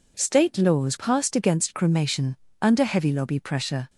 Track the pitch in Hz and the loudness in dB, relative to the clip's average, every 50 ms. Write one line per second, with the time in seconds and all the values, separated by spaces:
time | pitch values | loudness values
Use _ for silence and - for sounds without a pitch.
0 | _ _ _ - - - - 269 330 349 - 190 185 180 165 143 135 135 - - | _ _ _ -8 -6 2 4 4 4 4 2 2 2 2 2 2 0 -2 -4 -4
1 | - 233 247 277 277 - - 254 - 196 165 160 - - - - 180 165 165 165 | -2 -2 -2 0 -2 -2 -2 0 2 2 0 0 -2 -6 -4 -2 0 2 2 2
2 | 151 143 - - 135 131 131 _ - - _ _ - 220 226 233 277 214 - 190 | 0 -2 -2 -4 -4 -4 -4 _ -14 -20 _ _ 2 2 4 4 2 0 0 0
3 | 156 151 139 139 135 131 143 139 _ - 147 131 - - 151 131 127 - _ | 0 0 -2 -2 -2 -4 -4 -6 _ -4 -6 -4 -4 -4 -4 -6 -6 -8 _